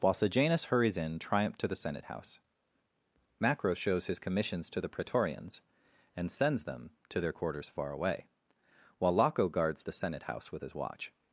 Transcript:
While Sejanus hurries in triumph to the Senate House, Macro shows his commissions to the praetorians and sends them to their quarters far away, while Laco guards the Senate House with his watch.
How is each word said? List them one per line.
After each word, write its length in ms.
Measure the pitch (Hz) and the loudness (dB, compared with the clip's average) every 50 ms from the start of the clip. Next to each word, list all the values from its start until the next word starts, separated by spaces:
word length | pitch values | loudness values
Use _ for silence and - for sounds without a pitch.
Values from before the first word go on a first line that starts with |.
While 140 | - 95 92 | 6 4 4
Sejanus 500 | - 107 101 87 123 143 160 165 165 - | 4 2 4 4 4 4 4 2 2 2
hurries 320 | - 131 123 117 113 90 | 2 2 4 4 4 2
in 220 | 90 80 80 80 82 | 2 -2 -2 -4 -6
triumph 380 | - - 104 101 104 - - | -2 2 2 2 2 2 -2
to 100 | - - | -2 -2
the 80 | 90 92 | 0 0
Senate 300 | - - 78 73 64 - | 0 0 0 -4 -6 -8
House, 340 | - - 52 - - - - _ _ _ _ _ _ _ _ _ _ _ _ _ _ _ _ _ _ _ _ | -10 -10 -10 -10 -14 -18 -18 _ _ _ _ _ _ _ _ _ _ _ _ _ _ _ _ _ _ _ _
Macro 360 | 107 120 143 - - 98 87 | 2 2 2 2 2 0 0
shows 320 | - - 101 92 90 - | 2 2 2 2 2 0
his 100 | - 90 | -2 -4
commissions 500 | - - 95 92 101 104 - - 87 82 - | -4 -2 -2 0 0 0 0 -4 -6 -6 -4
to 100 | - - | -4 -4
the 80 | 87 85 | -4 -4
praetorians 720 | - - 85 - - 131 107 82 71 - 57 - - - _ _ _ _ _ _ _ _ _ _ _ | -4 -6 -6 0 0 0 0 0 -2 -6 -8 -8 -10 -10 _ _ _ _ _ _ _ _ _ _ _
and 160 | 90 87 87 | -4 -4 -2
sends 320 | - - 139 151 147 113 - | 0 2 2 2 2 0 -2
them 300 | - 67 62 60 - _ _ _ _ | -6 -8 -8 -10 -16 _ _ _ _
to 120 | - 90 | -4 -2
their 100 | 85 82 | -2 -2
quarters 380 | - - 87 82 73 73 71 - | -2 -2 -4 -2 -2 -4 -8 -8
far 220 | _ - 71 71 | _ -6 -6 -6
away, 340 | 71 71 82 95 - - - _ _ _ _ _ _ _ _ _ _ _ - - _ | -4 -2 0 -2 -2 -2 -8 _ _ _ _ _ _ _ _ _ _ _ -20 -20 _
while 160 | _ 92 90 87 | _ 2 4 6
Laco 340 | 95 120 151 - - 101 | 6 4 4 4 2 0
guards 360 | 87 - 90 82 80 80 - | 2 2 2 2 2 0 -2
the 100 | - - | -6 -4
Senate 320 | - - - 87 78 71 - | -4 -2 -2 -2 -4 -6 -6
House 300 | - 58 57 - - - | -8 -8 -8 -8 -8 -8
with 80 | 78 | -8
his 120 | - - - | -8 -8 -6
watch. 380 | 71 67 - - - - - _ _ _ _ | -6 -6 -6 -6 -10 -12 -14 _ _ _ _